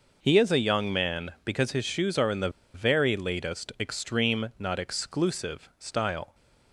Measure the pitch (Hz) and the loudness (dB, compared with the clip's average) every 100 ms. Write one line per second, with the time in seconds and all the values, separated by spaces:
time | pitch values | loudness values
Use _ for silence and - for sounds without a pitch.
0 | _ _ 135 180 226 156 107 104 101 95 | _ _ 6 6 6 2 4 2 2 0
1 | 90 85 85 - - 107 131 135 - - | 0 -2 -8 -8 -4 0 0 0 -4 -2
2 | 196 156 113 101 92 - _ 90 113 151 | 0 2 0 2 -2 -4 _ -2 2 4
3 | 135 101 92 90 82 87 - - 107 - | 2 0 -2 -4 -4 -8 -10 -8 -6 -6
4 | - 117 117 113 110 - 101 90 90 - | -4 0 0 0 -4 -6 -4 -4 -4 -8
5 | - 147 180 - 85 78 - _ - 117 | -6 -2 -2 -2 -8 -10 -16 _ -6 -2
6 | 107 82 - _ _ _ _ | -2 -4 -10 _ _ _ _